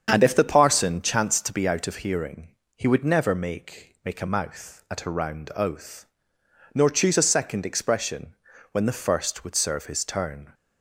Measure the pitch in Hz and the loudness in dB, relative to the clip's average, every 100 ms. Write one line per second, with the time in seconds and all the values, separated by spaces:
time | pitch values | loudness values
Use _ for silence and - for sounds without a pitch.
0 | - 110 127 - 156 147 143 - 92 85 | 2 4 6 6 6 6 6 4 0 -2
1 | - 117 107 - - 104 92 85 - - | 0 0 0 -2 -2 -2 0 0 -4 -6
2 | 98 92 76 69 82 _ _ _ 127 127 | -4 -4 -4 -10 -20 _ _ _ 2 2
3 | 143 165 123 90 87 85 - - - _ | 4 2 2 -2 -4 -8 -12 -20 -20 _
4 | 90 - 90 101 82 - - - _ - | -10 -6 -4 -4 -4 -12 -20 -20 _ -8
5 | - 85 80 78 76 - 101 73 - - | -6 -4 -4 -6 -10 -4 -4 -4 -16 -20
6 | _ _ _ _ _ _ - 135 147 - | _ _ _ _ _ _ -8 2 2 4
7 | 185 175 151 151 - 104 92 - - 113 | 4 4 4 2 0 -6 -4 -4 0 0
8 | - - 85 _ _ - - 104 107 - | -2 -8 -12 _ _ -20 -6 -2 -2 -2
9 | - 85 - - - - - 73 - 73 | 0 0 -2 -8 -6 -4 -2 -4 -6 -8
10 | - 98 85 71 73 _ _ _ | -4 -4 -4 -8 -16 _ _ _